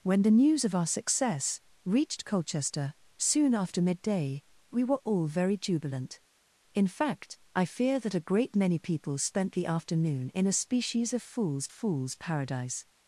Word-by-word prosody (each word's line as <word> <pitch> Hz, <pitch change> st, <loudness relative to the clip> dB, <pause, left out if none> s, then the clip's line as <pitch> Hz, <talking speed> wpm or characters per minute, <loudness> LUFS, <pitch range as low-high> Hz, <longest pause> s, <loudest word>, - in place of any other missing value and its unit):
When 195 Hz, +1 st, +4 dB
the 220 Hz, -, +6 dB
news 275 Hz, +4 st, +7 dB
of 215 Hz, -, 0 dB
our 175 Hz, -2 st, +1 dB
success 215 Hz, -, +1 dB, 0.2 s
reached 255 Hz, +12 st, +1 dB
Colchester, 150 Hz, -5 st, -2 dB, 0.2 s
soon 295 Hz, -4 st, +5 dB
after 185 Hz, -4 st, 0 dB
midday, 175 Hz, -6 st, -1 dB, 0.3 s
we 240 Hz, +1 st, +1 dB
were 275 Hz, +2 st, +1 dB
all 195 Hz, -7 st, 0 dB
very 180 Hz, +6 st, +1 dB
jubilant. 150 Hz, -8 st, -4 dB, 0.5 s
In 200 Hz, -1 st, +3 dB
fact, 280 Hz, +10 st, -4 dB, 0.2 s
I 185 Hz, 0 st, +3 dB
fear 255 Hz, -, 0 dB
that 215 Hz, -5 st, -4 dB
a -, -, +2 dB
great 205 Hz, -, 0 dB
many 185 Hz, -5 st, +3 dB
people 150 Hz, -4 st, -4 dB
spent 195 Hz, +5 st, 0 dB
the 180 Hz, -2 st, -2 dB
afternoon 160 Hz, -5 st, -1 dB
in 190 Hz, +1 st, +2 dB
a 195 Hz, -, +1 dB
species 235 Hz, +2 st, +1 dB
of 245 Hz, -, -1 dB
fool's 150 Hz, -, -3 dB
fool's 140 Hz, -, -3 dB
paradise. 135 Hz, -6 st, -4 dB
185 Hz, 160 wpm, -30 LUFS, 155-220 Hz, 0.5 s, news